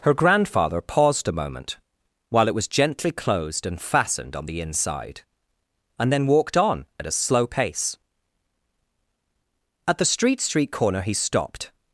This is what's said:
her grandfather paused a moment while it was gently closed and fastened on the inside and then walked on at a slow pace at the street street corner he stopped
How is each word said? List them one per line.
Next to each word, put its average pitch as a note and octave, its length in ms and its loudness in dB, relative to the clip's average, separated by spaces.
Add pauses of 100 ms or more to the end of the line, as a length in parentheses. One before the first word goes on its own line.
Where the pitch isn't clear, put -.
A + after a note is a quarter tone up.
her D3 140 4
grandfather C3+ 640 2
paused - 460 2
a E2+ 100 -2
moment C#2+ 400 -8 (520)
while A2+ 180 6
it G#2+ 80 0
was G#2+ 120 -2
gently D3+ 440 0
closed E2 540 -4
and F2 160 -6
fastened E2+ 540 -2
on C#2+ 100 -8
the E2 180 -6
inside D2 600 -6 (760)
and B2 160 2
then C#3 140 2
walked D3+ 280 4
on E3+ 300 2 (140)
at - 80 -8
a - 120 -4
slow A#2+ 280 2
pace - 500 -4 (1900)
at F3 100 2
the F3 80 2
street - 340 2
street - 320 0
corner F#2+ 300 0
he G#2 120 -2
stopped - 580 -4 (220)